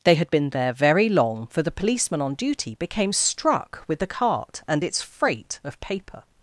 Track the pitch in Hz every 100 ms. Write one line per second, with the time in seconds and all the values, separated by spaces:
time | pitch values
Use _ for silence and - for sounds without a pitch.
0 | 180 165 170 156 143 135 127 123 147 170
1 | 220 180 113 110 117 - 160 - 208 247
2 | - 156 139 143 269 285 - 110 - 220
3 | 196 202 - - 311 277 - - - 156
4 | 190 - 240 131 - - - 151 175 -
5 | - - 277 117 - - 143 - - 196
6 | - - _ _